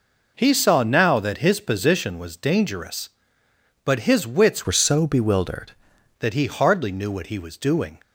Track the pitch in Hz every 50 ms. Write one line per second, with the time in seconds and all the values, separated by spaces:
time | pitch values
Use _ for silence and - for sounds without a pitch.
0 | _ _ _ _ _ _ _ - 233 277 269 - - 214 175 139 117 110 127 165
1 | 185 175 143 113 95 104 101 98 120 180 208 - - - 113 95 90 143 185 -
2 | - 101 90 85 87 87 - _ - 135 170 214 - 92 101 87 80 - - -
3 | - - _ _ _ _ _ _ _ _ _ _ _ _ _ _ _ 139 135 120
4 | - - 269 226 - 110 120 165 220 196 - - - 95 90 - - - 147 151
5 | 165 147 143 127 110 107 101 95 90 - - - - - - _ _ _ _ _
6 | _ _ _ _ - 117 - 143 143 104 - - 135 160 208 185 131 101 92 95
7 | 101 104 98 95 85 - 110 98 85 82 - - - 139 160 165 104 78 78 -
8 | _ _